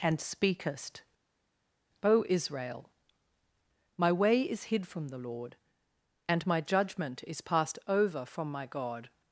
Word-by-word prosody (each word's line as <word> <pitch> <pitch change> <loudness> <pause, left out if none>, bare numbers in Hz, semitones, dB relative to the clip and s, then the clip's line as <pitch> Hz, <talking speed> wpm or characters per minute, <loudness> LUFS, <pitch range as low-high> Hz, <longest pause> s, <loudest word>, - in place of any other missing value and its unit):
and 160 -2 +2
speakest, 170 - -2 1.0
O 220 +1 +7
Israel! 130 -8 -2 1.1
my 175 0 +6
way 210 +7 +5
is 225 -5 -4
hid 220 -5 0
from 165 -5 -8
the 130 -1 -10
Lord, 120 -1 -9 0.7
and 170 0 +2
my 170 -2 +3
judgment 185 -5 0
is 160 - -7
passed 160 -2 +1
over 195 -9 +2
from 155 +1 -6
my 140 -2 -7
God?" 120 -2 -6
165 Hz, 130 wpm, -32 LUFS, 135-190 Hz, 1.1 s, O